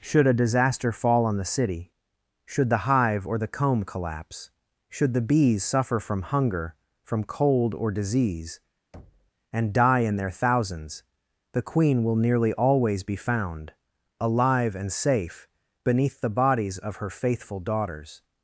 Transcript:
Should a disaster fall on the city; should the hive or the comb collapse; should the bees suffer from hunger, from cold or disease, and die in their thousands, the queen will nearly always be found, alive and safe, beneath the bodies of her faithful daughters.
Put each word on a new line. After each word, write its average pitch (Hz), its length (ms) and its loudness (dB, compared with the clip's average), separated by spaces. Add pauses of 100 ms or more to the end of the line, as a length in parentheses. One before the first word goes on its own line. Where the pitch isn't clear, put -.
Should 151 220 4
a 131 80 6
disaster 120 580 2
fall 120 340 2
on 104 120 0
the 95 80 -2
city; 92 480 -4 (500)
should 127 280 0
the 110 180 0
hive 110 380 2
or 107 120 -2
the 107 140 -4
comb 131 320 0
collapse; 82 680 -8 (380)
should 135 240 0
the 117 160 0
bees 131 340 4
suffer 127 380 -2
from 98 220 -4
hunger, 92 520 -2 (280)
from 107 240 -4
cold 127 480 0
or 107 180 -2
disease, 98 680 -2 (920)
and 110 220 -2
die 123 260 4
in 107 140 2
their 98 160 -2
thousands, 95 720 -2 (480)
the 123 120 -2
queen 143 420 2
will 113 100 0
nearly 113 380 2
always 117 500 2
be 101 140 -4
found, 87 560 -4 (480)
alive 117 560 0
and 95 160 -6
safe, 113 560 -2 (340)
beneath 131 380 0
the 117 100 -2
bodies 113 480 0
of 107 200 -8
her 98 120 -6
faithful 117 480 -4
daughters. 90 640 -6 (220)